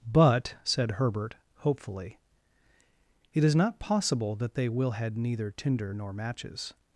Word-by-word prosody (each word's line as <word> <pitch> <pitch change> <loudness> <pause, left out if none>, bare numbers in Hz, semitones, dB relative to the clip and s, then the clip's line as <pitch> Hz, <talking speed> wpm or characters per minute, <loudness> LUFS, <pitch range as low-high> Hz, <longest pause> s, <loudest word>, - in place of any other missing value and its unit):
"But," 125 -1 +6
said 120 -4 +1
Herbert, 110 -2 -1 0.2
hopefully, 105 - -4 1.1
"it 155 - +3
is 155 0 +6
not 205 +8 +3
possible 140 - 0
that 120 0 -4
they 125 -2 0
will 125 +2 0
had 115 0 -5
neither 115 -3 -3
tinder 110 -4 -2
nor 100 -1 -8
matches." 115 +3 -7
120 Hz, 140 wpm, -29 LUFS, 110-135 Hz, 1.1 s, But